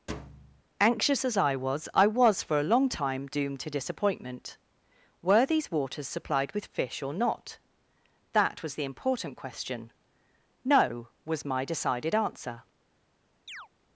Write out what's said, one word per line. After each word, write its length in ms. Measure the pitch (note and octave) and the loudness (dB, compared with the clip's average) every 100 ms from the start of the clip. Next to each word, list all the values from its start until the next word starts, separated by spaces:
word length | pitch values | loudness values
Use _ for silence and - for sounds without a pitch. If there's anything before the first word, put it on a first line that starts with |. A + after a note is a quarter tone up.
| - C#3+ - - - _ _ _ | -8 -10 -10 -18 -20 _ _ _
Anxious 440 | G#3+ A#3+ - C#4 | 2 4 0 0
as 120 | B3+ G#3+ | 0 2
I 200 | D3 C3+ | 2 2
was, 320 | C3 D3 - | -2 -4 0
I 140 | - G#3 | 4 4
was 380 | A3 A#3+ G3 | 6 4 4
for 160 | - D3 | 0 0
a 100 | D3+ | 4
long 180 | A#3+ C4+ | 2 2
time 380 | - C#3 C3 | 0 -2 -2
doomed 380 | C#3 D3 C#3 C#3 | -2 -2 -2 -4
to 80 | D#3 | -4
disappointment. 880 | C#3 - - G3+ - B2+ B2+ - - _ _ _ _ _ _ | -6 -6 0 0 0 -8 -10 -12 -18 _ _ _ _ _ _
Were 240 | F3 G#3 C4+ | 4 4 6
these 260 | D#4 - | 0 0
waters 360 | D#3+ C3+ - C#3 | -2 -2 -6 -8
supplied 460 | E3 - C#3+ C#3 | -8 -2 0 0
with 120 | G#3 - | -4 -4
fish 360 | - B2+ - | -4 -4 -4
or 120 | C#3 | -6
not? 460 | E3 A#3 - - - _ _ _ _ _ _ _ | -2 -2 -2 -10 -18 _ _ _ _ _ _ _
That 320 | G#3+ F#3 - | 2 2 -2
was 100 | D#3 | -8
the 120 | - | -4
important 520 | C#3 C3+ C4 B3+ D3+ B2+ | -6 -4 -2 -2 -4 -8
question. 560 | C3+ - - A#2+ A2+ _ _ _ _ _ _ _ | -12 -10 -6 -6 -8 _ _ _ _ _ _ _
No 440 | B3+ C#4 C3 A#2+ A#2 _ | 4 4 4 -2 -10 _
was 200 | - D#3+ | -4 -4
my 180 | D3 C3 | -2 -2
decided 520 | C3 - C#3+ B2 D3 | -2 -2 0 0 0
answer. 480 | G#3+ G3+ - B2+ A#2 _ _ _ _ _ _ _ _ - C6+ - _ _ | 0 0 -4 -10 -10 _ _ _ _ _ _ _ _ -18 -18 -20 _ _